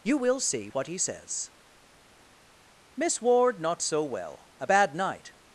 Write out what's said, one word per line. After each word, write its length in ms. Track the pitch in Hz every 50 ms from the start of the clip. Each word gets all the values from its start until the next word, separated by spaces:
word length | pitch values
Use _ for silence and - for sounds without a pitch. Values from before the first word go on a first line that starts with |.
| _
You 140 | 202 294
will 220 | 285 247 247 262 269
see 280 | - - - 117 101
what 200 | 104 - 135 135
he 120 | 147 175 185
says. 520 | - - 98 82 - - - - - - - - _ _ _ - _ _ _ _ _ _ _ _ - _ - _ _ _ _ _ _ _ _ _ _ _ -
"'Miss 240 | 254 311 339 - -
Ward 400 | 220 247 247 247 247 247 226 180
not 220 | 156 160 170 -
so 220 | - - 160 151 156
well. 460 | 143 117 98 85 78 67 - - - _ -
A 60 | 135
bad 300 | - 190 202 202 165 139
night. 380 | 170 196 175 113 - - - - _ _ _